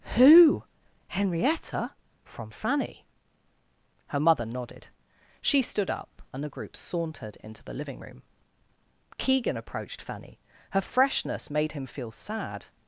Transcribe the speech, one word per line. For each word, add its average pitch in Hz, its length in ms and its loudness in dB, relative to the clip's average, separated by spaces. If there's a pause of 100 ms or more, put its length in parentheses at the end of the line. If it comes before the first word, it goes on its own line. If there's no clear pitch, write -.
(140)
"Who, 277 480 10 (460)
Henrietta?" 196 800 0 (320)
from - 260 -10
Fanny. 240 560 -4 (1000)
Her 143 120 -2
mother 151 280 2
nodded. 120 400 -8 (560)
She - 180 2
stood 190 300 -2
up - 320 -8 (100)
and 139 100 -6
the 147 60 -6
group 117 260 -10
sauntered 165 680 -4
into 110 200 -12
the 120 100 -8
living 127 280 -8
room. 117 240 -14 (920)
Keegan 247 400 0
approached - 440 -8
Fanny. 104 380 -10 (320)
Her 196 100 2
freshness 190 720 0
made 151 220 0
him 135 140 -6
feel 120 260 -8
sad. 135 540 -6 (200)